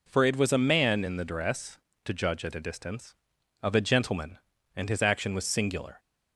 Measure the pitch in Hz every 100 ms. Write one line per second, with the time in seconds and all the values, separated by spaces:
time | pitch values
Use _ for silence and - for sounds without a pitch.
0 | _ 139 131 131 135 131 131 160 127 104
1 | 92 90 85 82 87 - - - _ _
2 | - 95 92 82 82 80 80 - 87 113
3 | - _ _ _ _ _ 104 110 101 127
4 | - 92 78 92 _ _ _ - 104 107
5 | 107 101 - 95 - - 101 90 65 -
6 | _ _ _